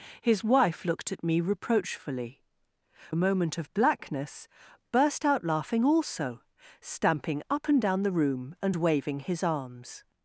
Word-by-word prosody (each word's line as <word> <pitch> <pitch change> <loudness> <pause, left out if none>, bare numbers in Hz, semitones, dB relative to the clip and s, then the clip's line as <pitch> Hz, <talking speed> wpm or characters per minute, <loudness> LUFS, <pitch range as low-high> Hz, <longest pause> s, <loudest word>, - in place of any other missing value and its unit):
His 225 -5 +2
wife 225 -7 +3
looked 165 -1 -2
at - - -7
me 165 0 +2
reproachfully; 170 - -2 0.7
a - - -4
moment 180 -2 +1
of 160 -3 -7
blackness, 200 - -1 0.4
burst 285 +5 +3
out 285 -8 +3
laughing 165 +9 0
also, 170 - +1 0.4
stamping 150 -1 -1
up 290 +2 -2
and 285 -4 +5
down 190 -2 +1
the 200 -1 +1
room 140 -2 -1
and 195 -2 0
waving 150 -4 0
his 175 +4 -4
arms. 130 -7 -4
170 Hz, 140 wpm, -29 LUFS, 150-225 Hz, 0.7 s, and